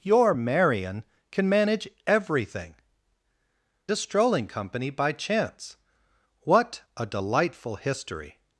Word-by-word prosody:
Your 215 +3 +6
Marion 115 - +1 0.3
can 195 -2 0
manage 210 +1 +3 0.2
everything! 145 - 0 1.1
A 210 - +1
strolling 215 - +2
company 105 +7 -6
by 145 +2 0
chance; 205 +9 -3 0.6
What 235 0 +3
a 115 - -5
delightful 105 - -2
history! 130 - -7
145 Hz, 100 wpm, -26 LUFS, -, 1.1 s, Your